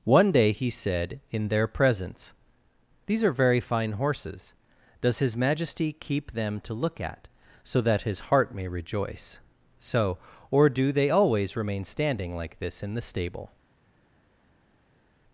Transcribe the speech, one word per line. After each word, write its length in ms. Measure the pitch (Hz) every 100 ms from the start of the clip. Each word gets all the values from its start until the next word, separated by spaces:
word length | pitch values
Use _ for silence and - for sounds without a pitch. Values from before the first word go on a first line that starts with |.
One 280 | - 143 202
day 200 | 151 107
he 180 | 104 123
said 520 | - 101 90 87 131 _
in 180 | 110 107
their 180 | 107 110
presence,' 680 | - 135 101 90 - - _ _ _ _ _ _ _
These 180 | - 220
are 80 | 214
very 280 | 127 127 123
fine 340 | - 117 110
horses. 600 | 104 143 139 - 90 - _ _ _ _ _
Does 180 | 123 117
his 180 | 135 113
Majesty 560 | 127 151 165 - 156
keep 380 | 151 - 147 -
them 280 | 113 107 104
to 120 | -
look 260 | 113 160 -
at, 280 | 80 - - _ _ -
so 180 | - 131
that 220 | 117 107
his 160 | 117 98 -
heart 220 | 139 120
may 140 | 98 92
rejoice; 720 | 87 82 104 95 - - - _ _ _ _
so 380 | - 123 101 90 - - -
or 200 | 139 147
do 220 | 127 135
they 180 | 139 139
always 460 | 175 190 107 98 117
remain 280 | 104 98
standing 520 | 95 - 151 117 90 87
like 240 | 82 -
this 220 | 90 -
in 120 | 101
the 80 | 113
stable 500 | - 101 87 - - _ _ _ _ _ _ _ _ _ _ _ _ _ _ _ _ _ _